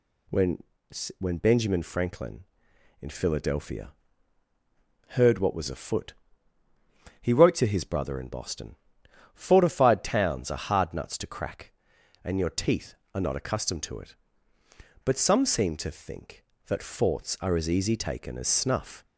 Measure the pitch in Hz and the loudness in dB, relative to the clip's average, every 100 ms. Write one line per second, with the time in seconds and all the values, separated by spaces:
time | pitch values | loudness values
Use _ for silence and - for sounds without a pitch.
0 | _ _ _ 101 92 - - _ _ - | _ _ _ 2 2 0 -8 _ _ -12
1 | - - 92 87 107 120 110 90 78 - | -12 -6 -4 2 4 4 4 0 0 -2
2 | 90 - 58 53 - _ _ _ _ _ | -2 -4 -12 -12 -20 _ _ _ _ _
3 | 73 - 87 76 76 71 - 57 50 _ | -12 -2 0 0 0 -4 -4 -10 -10 _
4 | _ _ _ _ _ _ _ _ _ _ | _ _ _ _ _ _ _ _ _ _
5 | _ 127 123 107 92 - 71 67 - 110 | _ 4 4 6 0 -2 -8 -10 -4 -4
6 | - - _ _ _ _ _ _ _ _ | -4 -20 _ _ _ _ _ _ _ _
7 | - _ - 120 170 - 110 101 - 78 | -20 _ 0 6 6 6 0 0 -2 -4
8 | 67 67 64 64 - - 55 - _ _ | -4 -6 -8 -10 -10 -12 -12 -16 _ _
9 | _ - - _ - 190 175 - 127 107 | _ -20 -20 _ 4 6 6 6 6 6
10 | - 110 92 64 64 71 - 101 87 85 | 2 0 0 -2 -6 -8 0 0 0 -4
11 | - - - - - - - _ _ _ | -8 -10 -10 -8 -10 -10 -20 _ _ _
12 | _ _ - 95 85 - - 101 - - | _ _ -4 0 0 0 0 -2 -4 -20
13 | _ 98 82 69 - 107 - 82 - 55 | _ -4 -2 -2 -4 -4 -4 -6 -8 -12
14 | 50 - _ _ _ _ _ - - - | -14 -20 _ _ _ _ _ -20 -20 -6
15 | - 131 - 220 269 - 92 76 80 - | -2 0 2 2 2 2 0 0 -8 -8
16 | - 50 - - _ _ - - - - | -12 -14 -14 -20 _ _ -6 -6 -6 0
17 | 104 73 - - 95 87 80 90 98 113 | 0 0 -6 -6 0 0 2 0 0 -2
18 | - 64 - 62 64 - 131 127 - - | -4 -6 -8 -8 -2 -2 0 -2 -6 -20
19 | _ | _